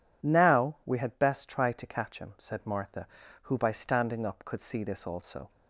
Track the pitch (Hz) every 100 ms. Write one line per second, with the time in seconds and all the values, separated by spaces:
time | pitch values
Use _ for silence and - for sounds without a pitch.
0 | _ _ 147 165 175 131 135 151 - 127
1 | 123 _ 139 139 - - 123 117 - -
2 | 107 - 98 - - 107 - 101 98 -
3 | 90 - - - - 131 113 110 - 123
4 | 117 117 107 - - 113 - 113 101 95
5 | - 87 - - 65 _